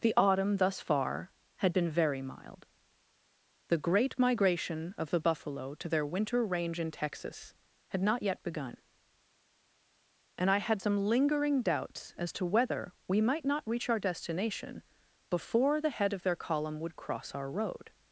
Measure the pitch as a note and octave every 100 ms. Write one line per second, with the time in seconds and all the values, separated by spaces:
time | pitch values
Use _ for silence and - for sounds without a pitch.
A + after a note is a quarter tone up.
0 | A#3 - G3 F#3+ G3 G3 F#3 - - D3
1 | C3 C#3+ F3 _ _ _ F#3 F3+ E3+ D#3
2 | D#3 C3+ C3+ C3+ - - - _ _ _
3 | _ _ _ _ _ _ _ E3 E3+ F#3+
4 | C4 - B3+ A#3+ F#3+ F3 - D#3 E3 -
5 | D#3+ E3+ E3+ D#3+ - C#3 C3 D3 D#3+ D#3
6 | D3 F3+ G#3+ B3 G#3+ F3 E3+ E3 D#3+ -
7 | D3+ - - - - _ _ _ _ F#3
8 | G3 A#3+ G3+ F#3 - D#3 C3 - _ _
9 | _ _ _ _ _ _ _ _ _ _
10 | _ _ _ - F#3 G3+ G3 G#3+ G#3 G3+
11 | G3+ A#3+ C#4 D4 D4 C#4 G3+ C#3 - -
12 | - - F3 - F3 G#3 B3+ C3+ A2+ _
13 | - G3+ A3 D#4 C4+ D4 - A#3 - A3
14 | F#3 E3+ - E3 A3 - - - _ _
15 | _ _ _ F3 - A3+ C4+ D4+ D4 -
16 | G3+ F#3+ F#3 F3 - D#3 D#3 D#3 E3 -
17 | - A#2 - C#3+ C3+ E3 G#3+ - - _
18 | _